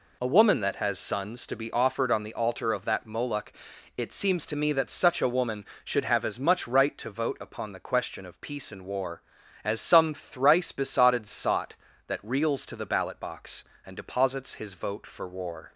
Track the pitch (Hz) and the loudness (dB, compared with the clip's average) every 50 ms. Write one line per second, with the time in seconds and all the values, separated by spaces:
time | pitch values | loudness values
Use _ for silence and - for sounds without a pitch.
0 | _ _ _ _ 127 127 135 190 233 226 170 117 101 98 - - 110 104 101 - | _ _ _ _ -2 6 8 8 8 8 4 2 0 -2 -2 -2 -2 -2 -2 -2
1 | - - 110 101 98 104 117 127 - - 123 110 113 110 - 120 127 131 - - | -4 -2 -2 -2 -2 -6 -8 -10 -8 -8 -8 -8 -6 -4 0 2 2 2 2 0
2 | 131 120 117 107 107 107 - - 117 117 117 - 123 113 107 98 95 113 107 - | 0 2 2 0 0 -4 -4 0 0 0 0 0 -2 -2 -2 0 0 -2 -2 -2
3 | - 110 107 113 123 123 110 104 - - _ - - - - - - - _ - | -2 -4 -4 -2 -2 0 -2 -4 -4 -8 _ -20 -20 -20 -20 -20 -20 -12 _ -6
4 | 120 - - - - 196 185 175 - - 156 147 151 151 147 135 127 - - - | -6 -4 -4 -2 0 2 2 0 0 -4 -2 0 0 0 2 0 0 -2 -2 2
5 | - 175 - - 143 123 120 127 123 120 107 104 101 - - - _ - - 147 | 2 2 2 2 -2 0 2 0 0 0 -4 -6 -10 -16 -20 -18 _ -2 -2 -2
6 | 131 127 123 117 110 113 101 117 135 165 180 - - 123 120 135 139 143 - - | 2 2 0 2 2 -2 -4 -2 2 2 2 0 0 2 4 4 4 4 0 -8
7 | - 113 98 - 113 120 139 - 98 - - - 110 104 98 95 _ - 127 123 | -10 -10 -4 -4 -4 -4 -4 -6 -10 -12 -8 -8 -8 -8 -8 -12 _ 0 0 0
8 | - - - 104 95 90 87 _ - - 147 143 - - 104 95 92 95 98 98 | 0 -2 -10 -10 -12 -12 -14 _ -10 -8 -8 -6 -6 -8 -8 -10 -6 -4 -4 -2
9 | 95 87 85 - _ _ _ _ _ - - - - 104 113 113 - - 180 165 | -2 -4 -6 -10 _ _ _ _ _ -20 -20 -6 -2 -2 0 0 4 6 8 8
10 | 160 160 147 - - - - 127 131 143 160 180 175 - - - 135 - - 135 | 8 6 -2 -6 -12 -14 -4 4 6 6 6 6 2 -2 -2 -2 -2 0 4 6
11 | 123 123 123 120 107 107 - - - 120 101 87 - - - _ _ - - _ | 6 6 6 2 -4 -4 -6 -2 0 0 0 0 -2 -6 -14 _ _ -20 -20 _
12 | _ - 98 90 - 107 123 139 151 156 143 131 - - 123 107 110 92 104 95 | _ -6 -6 -4 -2 -2 0 2 2 2 0 0 -4 -8 -6 -6 -4 0 0 0
13 | 90 90 87 _ 92 87 85 - - - - - - _ - - _ 95 95 98 | 0 -2 -4 _ -8 -8 -8 -10 -10 -10 -10 -10 -10 _ -20 -18 _ -12 -12 -12
14 | 95 - - 123 131 131 131 135 127 - - - 110 101 90 - - 101 101 107 | -12 -4 2 4 4 4 2 -4 -6 -8 -8 -8 -8 -10 -8 -6 -4 -4 -4 -6
15 | - - - - 95 90 90 92 90 87 82 82 82 - _ | -10 -16 -10 -10 -10 -8 -6 -6 -6 -6 -6 -8 -14 -16 _